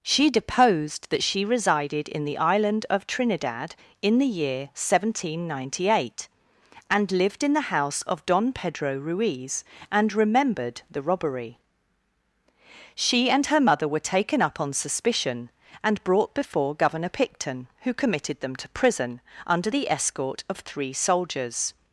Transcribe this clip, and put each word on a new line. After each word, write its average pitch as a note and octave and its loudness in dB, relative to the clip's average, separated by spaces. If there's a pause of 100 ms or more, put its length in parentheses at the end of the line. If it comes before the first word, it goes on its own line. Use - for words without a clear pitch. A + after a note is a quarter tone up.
She D4 4
deposed G#3 2
that - 0
she G3 -2
resided D#3 0
in D3+ -4
the D3 -4
island G#3 2
of F#3+ 0
Trinidad D3+ -2 (260)
in G#3+ 4
the C4 2
year C#3 -4
seventeen F3+ -2
ninety C#3+ -4
eight; F3+ 0 (640)
and G3 2
lived F#3+ 2
in C#4+ 2
the D4 0
house C#3+ 0
of - -4
Don G#3 2
Pedro D3 -4
Ruiz, D3 -4 (280)
and G#3 2
remembered G#3+ 2
the C#3+ -6
robbery. C3+ -2 (1400)
She B3 2
and C4+ 2
her D4 4
mother D#3+ 4
were D3+ 0
taken G#3+ 2
up D#3 0
on C#3+ -2
suspicion, B2+ -2 (320)
and G#3 0
brought F#3 2
before D3 -2
Governor D#3+ 0
Picton, C3 -4 (160)
who B3+ -2
committed E3+ -2
them C3 -6
to - -14
prison, B2 0 (240)
under F3 0
the C4 -2
escort - -4
of F#3+ -8
three C3+ -8
soldiers. D3+ -2 (180)